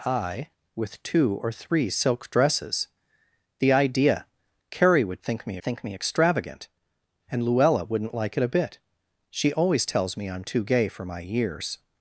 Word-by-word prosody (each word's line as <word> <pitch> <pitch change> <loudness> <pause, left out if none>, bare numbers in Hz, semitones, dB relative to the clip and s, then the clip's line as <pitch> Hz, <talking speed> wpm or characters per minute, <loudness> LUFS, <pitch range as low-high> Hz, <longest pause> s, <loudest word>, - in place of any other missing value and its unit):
I 125 - -3 0.3
with 110 -3 -7
two 130 -12 +2
or 115 - -2
three 150 +4 -1
silk 125 -3 0
dresses! 145 +5 +2 0.7
The 135 0 +5
idea! 135 +1 +3 0.4
Carrie 180 -5 +5
would 90 -3 -7
think 115 -1 -5
me 105 -5 -7
think 125 +6 -5
me 105 -5 -7
extravagant, 165 - 0 0.6
and 120 -1 -2
Luella 125 +7 +4
wouldn't 110 +1 -4
like 110 -2 -4
it - - +2
a 120 - +2
bit. 175 +5 -1 0.5
She 145 -1 +1
always 160 - +2
tells 95 -1 -1
me 100 -2 -6
I'm 95 0 -8
too 120 -1 -2
gay 115 -2 +2
for 95 - -11
my 85 -1 -9
years." 105 -2 -3
120 Hz, 165 wpm, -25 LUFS, 105-140 Hz, 0.7 s, The